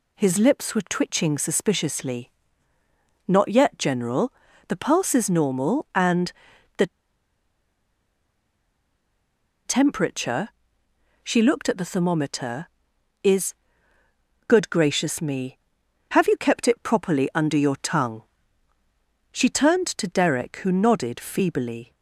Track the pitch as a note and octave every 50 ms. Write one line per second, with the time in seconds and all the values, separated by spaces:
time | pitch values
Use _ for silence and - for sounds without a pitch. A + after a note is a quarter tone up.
0 | _ _ _ _ G#3+ F#3+ E3+ G3 G#3+ C#4 - - - - - A3 F#3 _ - -
1 | C#4+ - - - F#3 D#3 D3 C#3 - - D#3+ - - A3 F#3+ - - C#3+ - -
2 | - C3 B2 A#2+ A#2+ _ _ _ _ _ _ _ _ _ _ _ _ _ _ _
3 | _ _ _ _ _ - F3+ G3 - - F#3+ B3 C#4 - - - - D3+ C3+ B2
4 | A#2+ A#2 B2 D3 A3 - _ _ _ _ _ _ _ - - - - B3 D4+ F#4
5 | F#4+ - - B3+ G#3 - F3+ E3 D3+ C3+ C3 B2+ C3 D#3 A#3 D4+ - _ - F#3+
6 | F3+ F3+ F3 F3 F3+ - - _ - - - _ _ _ _ - D3+ - _ _
7 | _ _ _ _ _ _ _ _ _ _ _ _ _ _ _ _ _ _ _ _
8 | _ _ _ _ _ _ _ _ _ _ _ _ _ _ _ _ _ _ _ _
9 | _ _ _ _ _ _ _ _ _ _ _ _ _ - - A#3 C#4+ D4 - -
10 | F3+ - _ - - C3+ A#2+ C3+ G3+ - _ _ _ _ _ _ _ _ _ _
11 | _ _ _ _ _ - - A#3+ A3 B3 - C#4+ - - - F#3+ F3+ - - F#3+
12 | F3 F3+ F3 D#3+ C#3 - - - - A#2+ A#2 C3+ E3+ _ _ _ _ _ _ _
13 | _ _ _ _ - G3 F#3+ F#3+ - - - _ _ _ _ _ _ _ _ _
14 | _ _ _ _ _ _ _ _ _ - B3 G#3+ E3+ _ - E3+ D#3+ D3 - -
15 | - D3+ - - E3+ D3 C#3 C3 B2+ B2+ - _ _ _ _ _ _ _ _ _
16 | _ _ - D#4+ F4+ G#4+ G#4+ - - C4+ - - - B3+ - _ _ - A#3+ G3
17 | - - D#3+ C3+ C3+ - _ D#3+ D#3 D3+ D3+ D3 C#3+ C#3+ C3+ - - - - C#3
18 | C3 A#2 A2 A2 _ _ _ _ _ _ _ _ _ _ _ _ _ _ _ _
19 | _ _ _ _ _ _ _ - - B3 - - C4 D4+ F4 F#4 F4+ - - -
20 | - F3 _ G3 F3+ E3+ C3+ B2 - - - - - F#3+ F3+ F#3 G3+ A#3+ A3+ F3+
21 | - A#2 A#2+ - - - - - G3 F3 - C3+ B2 A#2 A#2 A#2 A#2 _ _ _